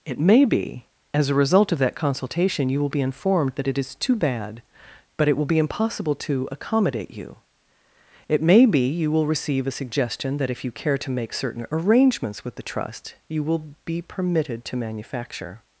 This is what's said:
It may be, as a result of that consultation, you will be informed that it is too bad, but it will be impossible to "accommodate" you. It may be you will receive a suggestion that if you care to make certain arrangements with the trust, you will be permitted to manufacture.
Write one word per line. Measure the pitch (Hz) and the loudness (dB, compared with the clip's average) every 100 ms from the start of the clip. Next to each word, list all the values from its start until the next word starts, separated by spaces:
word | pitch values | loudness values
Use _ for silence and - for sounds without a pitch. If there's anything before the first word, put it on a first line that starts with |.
It | - 131 | -8 0
may | 170 240 | 6 6
be, | 269 123 - 127 _ _ _ | 6 2 -2 -10 _ _ _
as | 147 139 | 0 2
a | |
result | 139 139 185 208 | 2 6 4 4
of | 139 | 2
that | 131 | 0
consultation, | - 147 139 127 - 185 - 131 | 0 -2 -2 -6 -2 0 0 0
you | 139 | 0
will | 143 | 0
be | 143 | 0
informed | 135 131 190 190 135 | -2 -2 0 2 0
that | 135 135 | -2 -2
it | 131 | -2
is | 131 | -4
too | - - | -6 -2
bad, | 233 151 120 104 113 _ _ - - _ | 0 0 -2 -6 -10 _ _ -20 -20 _
but | - 147 | 0 2
it | 135 | 2
will | |
be | 143 160 | 2 2
impossible | 156 - 220 - 156 | 0 0 -2 -2 -4
to | 139 - 135 127 | -4 -2 -2 -4
"accommodate" | - - 220 170 117 92 | -8 -2 0 0 -2 -8
you. | 107 80 - _ _ _ _ _ _ _ - - | -10 -12 -14 _ _ _ _ _ _ _ -20 -2
It | 147 | 0
may | 160 202 | 6 8
be | 247 151 123 | 8 4 0
you | 170 156 | 0 0
will | 156 151 | 2 0
receive | 156 - 135 131 | -2 -2 -2 -2
a | |
suggestion | - 127 139 120 - 131 143 | -6 -4 -2 -2 -4 -4 -2
that | 131 | -4
if | 123 | -4
you | 127 | -6
care | - 151 135 | -4 -2 -2
to | - | -2
make | 127 113 | -4 -4
certain | - 127 117 117 | -6 -6 -6 -4
arrangements | 160 180 233 269 - 110 104 | -2 2 6 4 2 -6 -6
with | 123 | -10
the | - | -10
trust, | - - - 113 - - _ | -8 -6 -6 -10 -16 -20 _
you | 156 | -4
will | 147 165 151 147 | -2 -2 -4 -14
be | - 170 | -6 -6
permitted | - - 180 170 143 117 | -6 -4 0 0 0 -6
to | - 127 | -6 -6
manufacture. | 113 110 107 127 120 - 85 104 _ _ | -4 -6 -6 -8 -8 -10 -12 -12 _ _